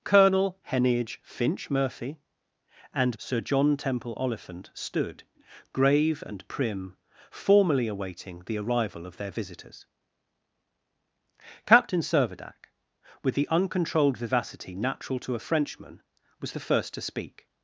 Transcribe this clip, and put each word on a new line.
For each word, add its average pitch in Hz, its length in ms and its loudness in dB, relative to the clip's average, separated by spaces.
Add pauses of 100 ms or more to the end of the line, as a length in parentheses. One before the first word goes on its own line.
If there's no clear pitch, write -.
Colonel 190 540 6 (140)
Heneage 123 500 2
Finch - 480 -2
Murphy 135 480 -2 (760)
and 127 260 0
Sir - 240 -4
John 143 360 2
Temple 127 380 -4
Oliphant 104 600 -6
stood, - 500 -6 (480)
grave 143 540 2
and 104 220 -10
prim, 98 480 -4 (340)
formally 170 580 4
awaiting 95 580 -8
the 107 120 -2
arrival 104 480 -2
of 87 100 -12
their 98 160 -8
visitors. - 540 -10 (1800)
Captain 208 340 4
Servadac, - 720 -2 (520)
with 131 120 0
the 143 140 2
uncontrolled 165 680 2
vivacity 113 580 -4
natural 127 440 -4
to 123 160 -4
a 110 60 -4
Frenchman, 139 600 -4 (400)
was 139 120 -8
the 147 80 -8
first - 340 0
to - 60 -8
speak. - 480 -10 (140)